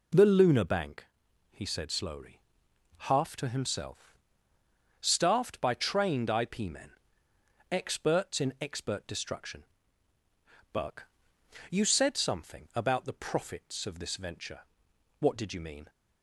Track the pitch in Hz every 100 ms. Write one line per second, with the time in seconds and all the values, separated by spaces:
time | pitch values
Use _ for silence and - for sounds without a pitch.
0 | _ 170 208 190 190 131 90 92 73 73
1 | - _ _ _ _ - 104 - 80 -
2 | 90 71 64 - _ _ _ _ _ -
3 | - 135 165 - 135 131 127 - 69 -
4 | - _ _ _ _ _ _ _ _ _
5 | - - 170 226 247 - 127 120 - 196
6 | 202 135 113 110 120 - 95 71 - _
7 | _ _ _ _ _ _ _ 185 - -
8 | 151 170 196 - 135 127 147 - - 104
9 | - 104 - - - 71 - _ _ _
10 | _ _ _ _ _ - _ - 71 -
11 | - _ _ _ _ - - 180 214 -
12 | 269 - - 95 - 69 76 117 117 127
13 | 127 - - - - 87 _ - 104 85
14 | 85 - 92 87 - 73 _ _ _ _
15 | _ _ 143 117 101 92 80 73 76 _
16 | _ _